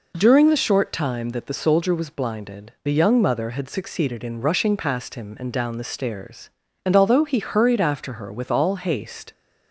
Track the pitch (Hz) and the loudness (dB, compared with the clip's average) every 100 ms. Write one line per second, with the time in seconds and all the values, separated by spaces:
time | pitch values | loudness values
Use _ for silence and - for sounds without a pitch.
0 | _ 165 208 277 302 311 - 196 214 - | _ 2 6 8 6 4 2 2 2 -2
1 | 143 120 120 120 - 143 160 160 170 170 | -4 -2 -4 -6 -6 -2 2 2 2 -2
2 | 156 - 123 110 104 101 104 _ 143 147 | -4 -4 -6 -6 -10 -14 -16 _ -2 2
3 | 180 247 175 113 113 123 135 - - - | 4 4 2 0 -4 -6 -6 -6 -6 -2
4 | 143 117 117 117 135 180 214 202 - 123 | -2 -2 -6 -2 -2 0 0 0 -2 -4
5 | - - 104 110 123 123 120 117 120 - | -6 -10 -10 -8 -6 -4 -4 -6 -8 -6
6 | 123 101 95 - - _ _ _ 185 196 | -6 -6 -12 -18 -20 _ _ _ 2 4
7 | 196 262 311 233 - 208 240 240 160 143 | 6 4 2 -2 0 2 2 2 0 -2
8 | - 107 104 107 123 127 165 196 185 123 | -6 -10 -8 -8 0 2 2 0 -2 -4
9 | - - - _ _ _ _ | -4 -16 -18 _ _ _ _